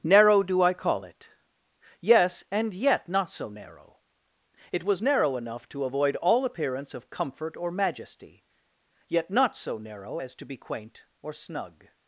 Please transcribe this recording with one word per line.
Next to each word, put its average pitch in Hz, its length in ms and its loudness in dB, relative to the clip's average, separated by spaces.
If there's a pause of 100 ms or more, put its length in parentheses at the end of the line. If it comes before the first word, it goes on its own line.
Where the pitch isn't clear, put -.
Narrow 202 380 6
do 185 220 2
I 180 100 4
call 127 300 -2
it? - 260 -20 (680)
Yes 185 520 4
and 214 220 -2
yet 208 340 0
not 185 220 -2
so 120 200 -6
narrow. 87 500 -18 (720)
It 170 120 -4
was 180 180 0
narrow 202 360 2
enough 117 320 -8
to 139 140 -4
avoid 139 320 2
all 214 280 2
appearance 143 520 -4
of - 160 -14
comfort 156 440 -6
or 175 160 -6
majesty, 139 720 -6 (640)
yet 165 220 0
not 233 260 2
so 123 220 -4
narrow 107 400 -10
as 135 220 -8
to 139 80 -12
be 127 120 -10
quaint 113 460 -10 (180)
or 151 120 -8
snug. 104 540 -10 (200)